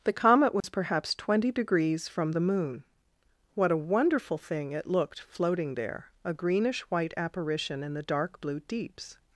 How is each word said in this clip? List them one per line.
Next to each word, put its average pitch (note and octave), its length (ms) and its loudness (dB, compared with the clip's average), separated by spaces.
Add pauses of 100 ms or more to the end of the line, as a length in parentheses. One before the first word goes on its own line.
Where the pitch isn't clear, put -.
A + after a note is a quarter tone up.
The G#3 100 2
comet A#3+ 420 6
was G3 140 -2
perhaps E3+ 440 -2
twenty G#3+ 380 2
degrees D#3+ 560 0
from D#3+ 240 -2
the E3 80 0
moon. E3+ 440 -2 (680)
What F#3 180 2
a E3 60 2
wonderful G3+ 600 0
thing D3 320 -6
it D3+ 160 -6
looked E3+ 320 0
floating E3+ 560 -2
there, A#2 320 -6 (180)
a F3+ 80 -2
greenish G3 560 0
white E3 260 -2
apparition D#3 680 -4
in D3 100 -6
the D3 80 -6
dark D3+ 400 -4
blue D3 200 -6
deeps! - 580 -10 (160)